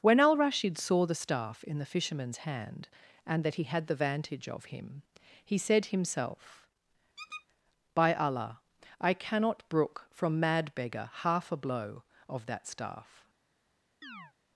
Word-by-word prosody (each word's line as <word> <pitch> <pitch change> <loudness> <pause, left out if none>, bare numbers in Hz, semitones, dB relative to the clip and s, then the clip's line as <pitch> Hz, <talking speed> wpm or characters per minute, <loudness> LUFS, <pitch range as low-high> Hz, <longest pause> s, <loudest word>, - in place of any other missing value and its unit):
When 225 +4 +9
Al 300 +2 +10
Rashid 260 - +2
saw 180 -1 +4
the 170 - -1
staff 125 -9 -3
in 155 - -5
the 145 - -4
Fisherman's 140 -7 -3
hand 135 -9 -8 0.4
and 160 0 0
that 155 -2 0
he 170 - -2
had 165 0 -2
the 165 - +2
vantage 145 - -2
of - - -9
him, 140 - -13 0.4
he 200 -1 0
said 215 +2 +4
himself, 185 -4 -3 1.3
"By 165 0 +6
Allah, 120 -7 -2 0.4
I 180 +1 +4
cannot 215 +4 0
brook 155 -2 0
from 160 -3 0
mad 160 -2 +2
beggar 125 -2 -6
half 175 0 0
a - - +1
blow 125 -5 -5 0.2
of 130 -3 -7
that - - -7
staff!" - - -10
160 Hz, 145 wpm, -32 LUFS, 140-180 Hz, 1.3 s, Al